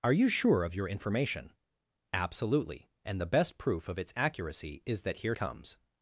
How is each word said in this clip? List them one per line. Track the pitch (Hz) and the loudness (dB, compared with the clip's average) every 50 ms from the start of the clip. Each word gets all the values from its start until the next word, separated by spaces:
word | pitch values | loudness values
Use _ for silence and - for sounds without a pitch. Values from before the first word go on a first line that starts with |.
| - | 4
"Are | 120 139 | 4 6
you | 185 254 247 | 6 6 4
sure | - - - 240 160 92 85 | 4 4 6 6 6 6 4
of | 85 85 | 0 -2
your | 95 98 | -2 -2
information?" | 85 98 98 - 107 101 120 143 - - 76 - - - _ _ _ _ _ _ _ _ _ _ _ - | -2 -4 -2 0 0 2 2 2 0 -2 -6 -8 -12 -20 _ _ _ _ _ _ _ _ _ _ _ -2
"Absolutely. | 92 90 87 - - 120 107 131 151 127 78 71 60 - _ _ _ _ | -2 -2 0 -2 -2 0 2 0 0 0 -4 -10 -14 -14 _ _ _ _
And | - 98 95 | -6 -2 -2
the | 87 | -2
best | 85 - 151 175 - - | 2 2 2 2 2 -2
proof | - - 135 95 82 - | -4 -2 -2 -2 0 -2
of | - 87 92 | -6 -6 -6
its | 85 - - | -6 -6 -2
accuracy | 120 131 151 - - 87 78 - - - 76 73 - _ | -2 -2 -2 -2 -4 -6 -4 -4 -4 -6 -6 -10 -10 _
is | - 117 101 - | -6 -6 -4 -2
that | 98 85 | -6 -6
here | - - 110 | -2 -2 -2
comes." | 117 - 101 71 60 - - - - _ _ _ _ _ | -2 -2 -2 -6 -6 -8 -10 -10 -10 _ _ _ _ _